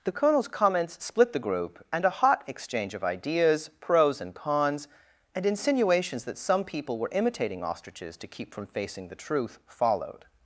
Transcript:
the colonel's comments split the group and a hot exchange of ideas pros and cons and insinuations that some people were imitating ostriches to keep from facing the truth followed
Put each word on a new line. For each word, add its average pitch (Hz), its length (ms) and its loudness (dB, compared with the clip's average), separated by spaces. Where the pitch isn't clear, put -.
the 190 80 -2
colonel's 285 360 2
comments 185 580 0
split 240 260 4
the - 60 -4
group 90 560 -2
and 165 120 -2
a 185 40 6
hot - 380 4
exchange 107 480 -6
of 95 80 -6
ideas 156 680 2
pros 156 380 4
and 90 140 -10
cons 147 540 -2
and 185 100 -4
insinuations 196 800 2
that - 160 -8
some 190 240 2
people 143 340 -6
were 113 140 -4
imitating 123 520 -2
ostriches 85 540 -8
to - 100 -12
keep - 240 -12
from 104 140 -8
facing 98 440 -8
the 90 60 -12
truth 135 520 -4
followed - 580 -2